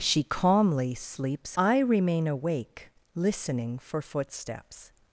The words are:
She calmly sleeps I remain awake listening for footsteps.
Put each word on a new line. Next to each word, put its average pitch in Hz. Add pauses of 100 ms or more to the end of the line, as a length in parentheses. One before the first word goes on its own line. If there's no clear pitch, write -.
She -
calmly 165
sleeps -
I 208
remain 185
awake 147 (220)
listening 131
for -
footsteps. - (180)